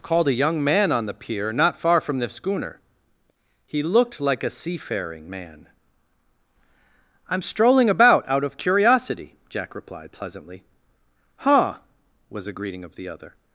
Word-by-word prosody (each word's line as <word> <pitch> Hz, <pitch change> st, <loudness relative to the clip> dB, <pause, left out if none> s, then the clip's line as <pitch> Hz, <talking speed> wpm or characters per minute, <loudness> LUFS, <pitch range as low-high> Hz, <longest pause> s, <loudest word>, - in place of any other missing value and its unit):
called 170 Hz, -1 st, 0 dB
a 135 Hz, -, +3 dB
young 150 Hz, +4 st, 0 dB
man 195 Hz, +8 st, +2 dB
on 115 Hz, -, 0 dB
the 100 Hz, -, -7 dB
pier 110 Hz, -1 st, -6 dB
not 170 Hz, +9 st, +2 dB
far 170 Hz, 0 st, +2 dB
from 140 Hz, -3 st, -4 dB
the 120 Hz, -2 st, -3 dB
schooner. 180 Hz, +12 st, -6 dB, 0.9 s
He 150 Hz, -1 st, -4 dB
looked 235 Hz, +7 st, +1 dB
like 140 Hz, -3 st, -1 dB
a -, -, -1 dB
seafaring 85 Hz, -, -8 dB
man. 90 Hz, -5 st, -14 dB, 1.6 s
I'm 185 Hz, +1 st, -3 dB
strolling 240 Hz, +4 st, +4 dB
about 235 Hz, -, +6 dB
out 135 Hz, +1 st, 0 dB
of 140 Hz, -1 st, -6 dB
curiosity," 210 Hz, +7 st, +1 dB
Jack -, -, -8 dB
replied -, -, -14 dB
pleasantly. 90 Hz, +4 st, -14 dB, 0.7 s
Huh!" -, -, +3 dB, 0.5 s
was 105 Hz, -1 st, -11 dB
a -, -, -6 dB
greeting 95 Hz, -2 st, -9 dB
of 85 Hz, -, -19 dB
the -, -, -11 dB
other. -, -, -15 dB
145 Hz, 150 wpm, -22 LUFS, -, 1.6 s, about